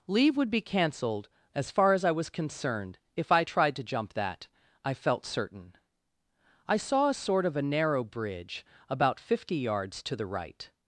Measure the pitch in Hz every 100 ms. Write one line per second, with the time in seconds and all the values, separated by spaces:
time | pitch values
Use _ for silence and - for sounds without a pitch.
0 | - 202 285 277 254 226 - 196 165 -
1 | 120 107 104 _ _ 143 135 - 196 190
2 | 180 160 160 - 151 - 139 110 95 -
3 | _ - 160 170 170 - 151 139 120 123
4 | 107 110 98 85 - _ _ _ 139 131
5 | 151 123 - - 104 98 90 _ _ _
6 | _ _ _ _ _ _ - 208 - 269
7 | 285 269 - 190 180 147 143 147 160 139
8 | 113 117 107 90 87 - _ - _ 135
9 | 139 - - 233 - 165 120 104 98 -
10 | - 113 101 95 85 - - _